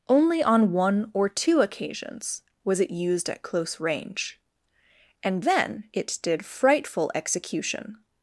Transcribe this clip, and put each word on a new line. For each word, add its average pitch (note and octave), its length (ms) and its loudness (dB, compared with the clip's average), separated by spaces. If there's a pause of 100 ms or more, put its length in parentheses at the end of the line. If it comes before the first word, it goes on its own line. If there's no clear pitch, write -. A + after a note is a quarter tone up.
Only D#4+ 340 4
on A3 280 6
one G3 420 2
or G3 160 2
two E4 320 2
occasions - 800 -6 (220)
was F#3+ 160 0
it F#3+ 120 0
used F3 380 -2
at - 120 -8
close - 380 -4
range, - 600 -6 (840)
and F#3 200 -2
then C#4 520 0
it - 300 -4
did E3 220 -2
frightful - 720 2
execution. - 840 -6 (240)